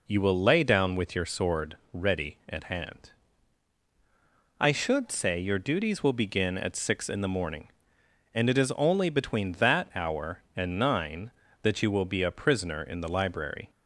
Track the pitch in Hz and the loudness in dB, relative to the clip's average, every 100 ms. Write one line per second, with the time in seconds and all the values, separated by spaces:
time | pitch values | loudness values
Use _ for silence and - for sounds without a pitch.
0 | - 101 98 92 101 165 139 101 95 92 | 0 2 4 4 6 6 6 4 4 0
1 | 87 90 85 - 90 80 78 - _ 90 | -2 -2 -4 -2 0 0 -4 -12 _ -2
2 | 98 82 73 - - 78 - 90 80 - | 0 0 -4 -10 -10 -10 -6 -6 -6 -12
3 | - _ _ _ _ _ _ _ _ _ | -20 _ _ _ _ _ _ _ _ _
4 | _ _ _ _ _ _ 147 143 - 277 | _ _ _ _ _ _ 2 2 2 0
5 | 240 - 98 87 92 98 113 170 220 202 | 0 -2 -2 0 0 -2 0 0 0 0
6 | 143 120 101 101 92 92 - - - 107 | 0 2 0 2 0 0 -6 -4 -4 -4
7 | - 104 101 92 85 78 - _ _ _ | -4 -4 -2 -2 -4 -6 -14 _ _ _
8 | _ _ _ 113 117 131 131 - 151 190 | _ _ _ 0 2 2 2 2 2 2
9 | 180 143 - 113 98 85 117 156 - 95 | 0 0 -2 -2 -2 2 4 4 0 -4
10 | 82 78 78 85 _ - 90 92 135 110 | -2 -2 -6 -10 _ -6 -4 0 0 0
11 | 78 82 113 _ _ _ 110 104 110 101 | -4 -8 -12 _ _ _ -2 0 0 0
12 | 92 98 90 - - 123 87 78 76 87 | 0 0 -2 0 0 2 -2 -6 -6 -6
13 | 82 92 95 82 71 - - _ | -2 0 0 -2 -8 -10 -14 _